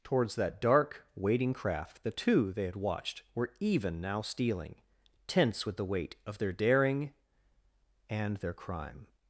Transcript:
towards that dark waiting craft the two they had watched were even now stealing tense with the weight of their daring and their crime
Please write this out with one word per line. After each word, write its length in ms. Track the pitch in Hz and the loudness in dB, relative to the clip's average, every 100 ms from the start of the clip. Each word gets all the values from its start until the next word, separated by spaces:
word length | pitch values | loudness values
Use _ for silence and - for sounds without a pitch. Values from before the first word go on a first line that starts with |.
towards 320 | - 131 113 | 0 0 2
that 240 | - 90 - | 0 -2 2
dark 480 | 120 139 147 - _ | 6 6 4 -8 _
waiting 380 | - 95 120 127 | -2 2 2 2
craft 500 | 127 104 78 78 - | 0 -2 -2 -6 -8
the 80 | 113 | -6
two 400 | - - 208 98 | -2 2 4 4
they 140 | 95 | 0
had 100 | 95 | -4
watched 480 | 95 98 82 - - _ | -2 -2 -2 -6 -12 _
were 200 | - 123 _ | -4 -4 _
even 420 | 214 175 95 82 | 0 2 0 -2
now 200 | 92 104 | -4 -4
stealing 600 | - - 120 95 76 - _ _ _ _ - | -4 -2 -2 -2 -6 -14 _ _ _ _ -2
tense 400 | 185 127 - | 2 4 2
with 120 | - 98 | -6 -4
the 80 | |
weight 320 | 95 95 80 - | -2 -2 -4 -10
of 140 | - 101 | -14 -4
their 140 | 101 | -4
daring 640 | 90 107 135 135 139 147 _ _ _ _ _ _ _ _ _ _ | 0 4 4 4 0 -4 _ _ _ _ _ _ _ _ _ _
and 280 | 107 104 101 | -4 -2 -4
their 160 | 87 | -6
crime 540 | 85 - 87 71 - - _ | -6 -8 -8 -8 -12 -20 _